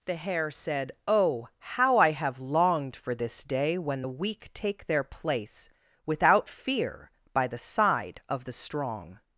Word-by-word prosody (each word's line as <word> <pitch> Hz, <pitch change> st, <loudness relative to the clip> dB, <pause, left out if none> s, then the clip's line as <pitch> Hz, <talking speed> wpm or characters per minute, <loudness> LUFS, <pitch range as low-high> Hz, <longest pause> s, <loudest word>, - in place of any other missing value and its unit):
The 180 Hz, -, -3 dB
hare 165 Hz, -2 st, -2 dB
said, 140 Hz, -2 st, -4 dB
"Oh! 190 Hz, -, +3 dB
how 255 Hz, -1 st, +4 dB
I -, -, +9 dB
have 145 Hz, -4 st, -3 dB
longed 150 Hz, -1 st, +2 dB
for 125 Hz, +3 st, -5 dB
this 120 Hz, -1 st, -3 dB
day 140 Hz, +5 st, 0 dB
when 145 Hz, -7 st, -3 dB
the 130 Hz, 0 st, -5 dB
weak 195 Hz, +11 st, -5 dB
take 205 Hz, -2 st, -4 dB
their 150 Hz, -4 st, +2 dB
place 135 Hz, -5 st, -3 dB, 0.4 s
without 155 Hz, +6 st, +5 dB
fear 480 Hz, -, -4 dB, 0.2 s
by 130 Hz, -1 st, +2 dB
the 120 Hz, 0 st, -8 dB
side -, -, +2 dB
of 130 Hz, -2 st, -4 dB
the 125 Hz, -, -9 dB
strong!" 115 Hz, -, -4 dB
145 Hz, 160 wpm, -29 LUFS, 130-180 Hz, 0.4 s, I